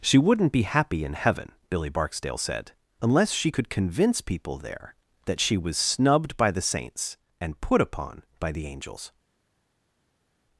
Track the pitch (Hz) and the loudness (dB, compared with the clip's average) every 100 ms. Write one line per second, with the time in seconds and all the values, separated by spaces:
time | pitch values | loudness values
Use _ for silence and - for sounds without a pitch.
0 | - 135 165 233 165 131 101 147 151 80 | 6 6 8 4 4 2 2 0 0 -4
1 | 71 76 120 98 - _ _ 90 76 76 | -4 0 0 0 -8 _ _ -4 -2 -2
2 | 76 - 73 60 - 57 - _ _ _ | -2 -4 -6 -6 -4 -6 -8 _ _ _
3 | 113 143 208 - 165 - 120 - 92 85 | 2 4 2 0 -2 -2 -2 -2 -2 2
4 | 226 - - 87 - 67 62 - - _ | 2 2 -4 -6 -4 -8 -8 -12 -14 _
5 | _ _ - 90 - 101 85 78 - - | _ _ -6 -2 0 0 0 -2 -2 2
6 | 135 147 156 - 110 90 - 78 60 - | 4 4 2 0 2 2 -2 -4 -6 -8
7 | - - _ _ 82 78 - 247 - - | -10 -10 _ _ -8 -6 0 2 2 -4
8 | 69 - _ _ 80 78 76 69 - - | -10 -12 _ _ -6 -4 -8 -10 -14 -14
9 | - _ _ _ _ _ _ _ _ _ | -16 _ _ _ _ _ _ _ _ _
10 | _ _ _ _ _ | _ _ _ _ _